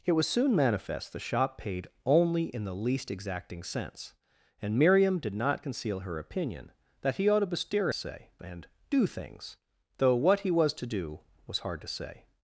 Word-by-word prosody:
It 175 - +3
was 160 -1 +3
soon 250 -1 +3
manifest 120 - 0
the - - -7
shop 130 +2 -1
paid 90 -4 -6 0.2
only 165 +4 +5
in 120 -7 -6
the 95 -2 -6
least 125 +6 -2
exacting 95 -3 -7
sense, 85 - -7 0.4
and 105 +2 -2
Miriam 190 +4 +6
did 105 -9 -5
not 135 +7 0
conceal 115 -8 -4
her 85 -4 -6
opinion 75 - -6 0.3
that 135 -1 -1
he 195 +2 +3
ought 210 0 +5
to 205 - +2
bestir 190 +3 -1
say - - -8
and 85 -2 -13 0.2
"do 270 -7 +4
things," 90 - -10 0.4
though 130 -2 +5
what 185 +11 +5
he 195 -3 -1
was 160 -4 +4
to 125 - -8
do 90 -10 -5 0.3
was - - -2
hard - - -6
to - - -15
say. - - -8
130 Hz, 190 wpm, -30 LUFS, -, 0.4 s, Miriam